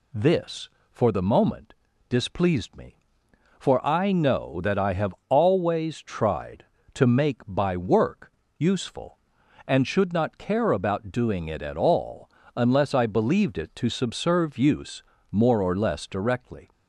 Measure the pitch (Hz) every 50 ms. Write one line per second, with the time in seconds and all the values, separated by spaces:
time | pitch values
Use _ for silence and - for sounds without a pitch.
0 | _ _ - 104 101 151 175 120 - - - - - - _ _ _ _ _ -
1 | 127 117 95 98 90 95 123 180 226 131 - - - _ - _ _ _ _ _
2 | _ _ - 123 - - _ - 175 180 165 113 - - - - - - _ _
3 | _ _ _ _ _ _ _ _ _ _ _ _ - 147 131 123 - 139 151 175
4 | 190 202 190 175 151 135 113 82 58 64 67 87 85 101 101 101 98 101 92 92
5 | 104 98 92 _ _ _ 131 143 165 185 190 190 170 170 170 165 160 160 - -
6 | - - - - 117 104 87 69 58 58 58 - - _ _ _ _ - _ -
7 | 135 123 120 127 151 151 127 _ - - 92 90 101 95 90 90 87 101 160 226
8 | 196 - - _ - _ _ _ _ _ _ _ 143 180 196 175 - - _ -
9 | - - - _ _ _ _ _ _ _ _ - - - 139 131 127 - - 190
10 | 202 180 170 170 156 147 _ - - - 202 226 240 196 127 98 90 104 101 101
11 | - 95 - 123 120 113 101 90 82 78 78 73 73 73 73 80 104 156 175 104
12 | 64 58 - - - _ _ _ _ - _ 123 120 120 127 139 147 - - 131
13 | 120 113 95 113 107 117 175 202 208 151 87 82 78 - _ - - 113 - -
14 | 135 117 - - - 165 175 180 165 151 - - 131 151 - 69 67 - - -
15 | _ _ _ _ _ _ - 98 117 123 120 107 95 92 90 95 107 98 78 73
16 | - - - 95 98 120 127 - _ _ 80 69 - _ _ _ _